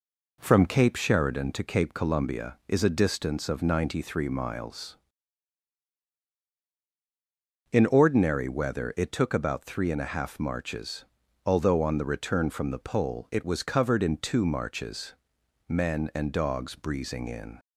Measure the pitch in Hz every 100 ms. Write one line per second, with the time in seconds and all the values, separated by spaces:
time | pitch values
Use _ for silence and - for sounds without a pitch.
0 | _ _ _ _ - 107 90 - 123 -
1 | - 104 69 64 69 - - 98 82 -
2 | 82 78 65 62 58 - - 95 95 80
3 | 101 - 80 76 - 76 85 80 78 82
4 | - 82 71 65 62 58 57 - - -
5 | _ _ _ _ _ _ _ _ _ _
6 | _ _ _ _ _ _ _ _ _ _
7 | _ _ _ _ _ _ _ 120 110 131
8 | 156 127 85 71 64 65 69 64 60 -
9 | 90 - 131 - 76 67 - - 90 76
10 | 69 78 67 - 73 62 - 55 55 -
11 | _ _ _ _ - 92 95 85 78 78
12 | 71 71 - 92 80 - 71 65 - 113
13 | 71 60 - 110 85 87 - 139 123 117
14 | 87 78 - 123 90 69 58 - 57 55
15 | - - _ _ _ _ - 85 87 78
16 | 78 78 76 85 76 65 64 - 78 69
17 | 64 62 60 58 55 58 _